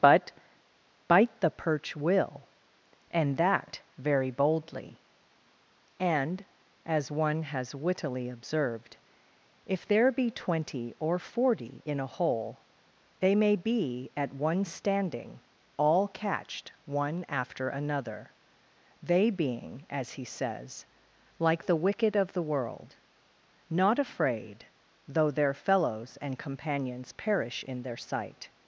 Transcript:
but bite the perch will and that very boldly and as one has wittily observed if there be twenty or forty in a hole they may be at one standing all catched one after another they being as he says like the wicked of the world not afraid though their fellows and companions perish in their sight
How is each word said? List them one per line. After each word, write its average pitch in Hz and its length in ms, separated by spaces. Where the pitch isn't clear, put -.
but 147 300
bite 196 340
the 165 100
perch - 440
will 151 520
and 143 260
that 175 440
very 135 320
boldly 143 680
and 170 440
as 151 260
one 151 320
has 139 320
wittily 135 520
observed 123 720
if - 220
there 226 240
be 247 200
twenty 151 680
or 165 200
forty 214 680
in 143 140
a 135 80
hole 123 540
they 190 160
may 208 200
be 170 600
at 143 160
one 160 320
standing 160 760
all 165 300
catched - 640
one 143 420
after 131 400
another 135 640
they 180 260
being 139 600
as 139 240
he 131 100
says 120 640
like 165 260
the 175 100
wicked 202 400
of 196 160
the 175 120
world 131 520
not 190 300
afraid 110 680
though 151 220
their 139 220
fellows 131 680
and 135 180
companions 135 720
perish 160 560
in 127 160
their 120 140
sight - 520